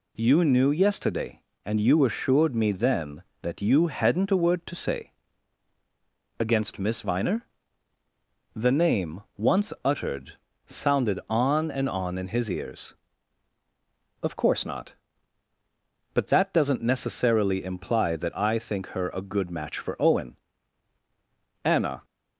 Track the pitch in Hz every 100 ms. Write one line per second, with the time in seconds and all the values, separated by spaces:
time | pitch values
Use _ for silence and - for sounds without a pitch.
0 | _ - 113 151 165 127 135 151 202 196
1 | 113 85 65 - _ _ - 107 110 156
2 | 127 - - 135 160 117 107 92 120 107
3 | 76 76 - _ 85 - 101 139 170 127
4 | 113 147 196 190 170 175 - 175 - 73
5 | - _ _ _ _ _ _ _ _ _
6 | _ _ _ _ 110 110 107 - 101 117
7 | 101 90 120 226 _ _ _ _ _ _
8 | _ _ _ _ _ 110 120 139 175 113
9 | 82 85 - - 110 185 202 - 135 143
10 | 82 69 67 - _ _ - - 147 143
11 | 113 95 - 160 131 151 160 135 135 95
12 | 90 90 95 117 110 82 67 - - -
13 | _ _ _ _ _ _ _ _ _ _
14 | _ _ 160 - 220 123 - 67 - -
15 | _ _ _ _ _ _ _ _ _ _
16 | _ - - 147 196 170 139 135 117 127
17 | 113 - 123 113 101 95 90 92 - 117
18 | 92 82 85 - 104 113 - 101 92 95
19 | 90 95 95 98 90 82 76 - - -
20 | 156 117 64 - _ _ _ _ _ _
21 | _ _ _ _ _ _ 156 156 85 65
22 | _ _ _